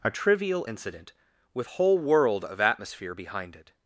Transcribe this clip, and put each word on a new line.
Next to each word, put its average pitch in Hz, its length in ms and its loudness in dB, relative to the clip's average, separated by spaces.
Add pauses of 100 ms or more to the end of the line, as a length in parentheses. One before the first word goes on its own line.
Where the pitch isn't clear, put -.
A 107 60 0
trivial 190 560 0
incident, 95 480 -12 (400)
with 127 140 -6
whole 190 320 2
world 139 480 2
of 95 140 -12
atmosphere 104 560 -2
behind 90 420 -10
it. 82 160 -20 (120)